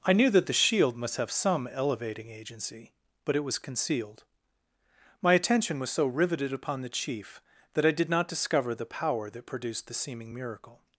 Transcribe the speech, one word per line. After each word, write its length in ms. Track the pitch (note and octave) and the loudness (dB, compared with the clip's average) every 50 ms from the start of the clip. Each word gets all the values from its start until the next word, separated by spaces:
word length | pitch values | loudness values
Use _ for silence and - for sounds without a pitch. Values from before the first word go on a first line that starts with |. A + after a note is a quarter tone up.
| - | 4
I 100 | - F#3 | 4 6
knew 180 | G3+ B3+ C4+ | 6 6 6
that 160 | G3 F#3 - | 6 6 4
the 60 | - B2+ | 4 0
shield 440 | - - - A#3 G#3 D#3+ B2+ A#2+ | 2 2 2 4 4 4 4 2
must 200 | A#2+ A#2+ A#2 - | -2 -6 -4 -2
have 120 | - A#2+ - | -4 -4 -2
some 380 | - - - G3 F3+ D3 B2 | -2 0 2 2 2 2 -2
elevating 640 | B2 A2 C3+ C3+ C#3+ C3 A2 A#2+ A2+ G#2+ - A2 A2+ | -4 -4 -2 0 0 0 -2 -4 -6 -6 -8 -10 -12
agency, 640 | A2 A2 A2+ - A#2 A2 - - A#2 A2+ A2+ - _ _ _ _ _ _ _ | -14 -14 -14 -14 -12 -10 -12 -12 -12 -14 -18 -20 _ _ _ _ _ _ _
but 120 | - C#3+ | -2 0
it 80 | D3 D3 | 0 0
was 160 | C#3 - - | -2 -6 -6
concealed: 640 | - C#3+ B2+ - - - D#3 B2 G#2+ G#2 G#2+ - _ _ _ _ _ _ _ _ _ _ _ _ _ _ _ _ _ _ _ _ | -6 -6 -6 -6 -2 -2 -2 -4 -4 -8 -12 -20 _ _ _ _ _ _ _ _ _ _ _ _ _ _ _ _ _ _ _ _
my 140 | - F3 F3+ | 4 6 6
attention 420 | F3+ F3 - A#3 A#3 G#3+ - D#3+ C#3 | 6 6 4 2 2 2 0 -2 -4
was 120 | C3 B2 | -4 -2
so 160 | - - D3+ | 2 2 2
riveted 440 | C3 B2 C#3+ F3 F3 E3+ C#3 C#3 C3+ | 2 4 2 2 2 2 -2 0 -2
upon 300 | C3+ C3 - - C#3 C3 | -2 -4 -4 -4 -4 -4
the 80 | B2+ A#2+ | -4 -6
chief, 500 | - - - - B2 A2 F#2+ - - - _ _ _ _ _ _ _ | -6 -6 -4 -4 -6 -6 -8 -12 -18 -20 _ _ _ _ _ _ _
that 100 | D#3 D3 | 2 4
I 60 | D#3+ | 4
did 180 | D#3 D3+ F3 D#3+ | 4 2 0 2
not 180 | E3+ E3+ E3+ | 2 0 0
discover 460 | - E3+ D#3+ - - - D3 B2 A#2+ A#2 | -2 -4 -6 -2 2 2 2 2 0 -4
the 120 | - A#2+ | -4 -6
power 440 | - - - D#3+ D#3+ B2+ A2+ G#2+ G#2 | -8 -6 -4 -2 -2 -2 -2 -4 -6
that 160 | G#2 A#2 - | -10 -12 -10
produced 420 | - - A#2+ A#2+ A#2 A2+ - - | -8 -8 -6 -6 -6 -6 -6 -10
the 60 | - A#2+ | -8 -8
seeming 400 | - - D3 B2 A#2 A2+ A2+ A2 | -8 -6 -6 -8 -10 -10 -10 -10
miracle. 460 | B2 B2+ A#2+ A2 - - A2+ A#2 _ _ _ _ | -8 -8 -8 -8 -10 -14 -20 -20 _ _ _ _